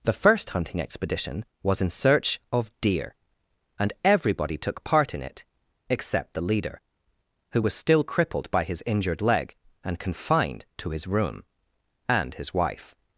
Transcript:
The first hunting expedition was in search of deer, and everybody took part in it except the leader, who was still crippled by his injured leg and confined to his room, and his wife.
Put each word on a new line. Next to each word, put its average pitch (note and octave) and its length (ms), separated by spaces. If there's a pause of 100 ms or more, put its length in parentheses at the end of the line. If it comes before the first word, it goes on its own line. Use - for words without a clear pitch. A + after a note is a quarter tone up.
The A2+ 100
first - 380
hunting E2+ 300
expedition D#2+ 640 (160)
was G2 180
in F2+ 120
search - 480 (120)
of A#2+ 200 (100)
deer, F#2 320 (640)
and G#2 160 (100)
everybody F2 540
took - 260
part D3+ 300
in C#2+ 80
it - 240 (440)
except - 440
the F2 140
leader, G#2+ 340 (720)
who A#2+ 100
was G#2+ 140
still D#3+ 320
crippled - 440
by F2 140
his E2 240
injured F#2+ 340
leg G#2 340 (280)
and F2 160
confined F2+ 680 (120)
to - 140
his D#2+ 160
room, F#2 360 (640)
and F2 280
his - 180
wife. E2 420 (220)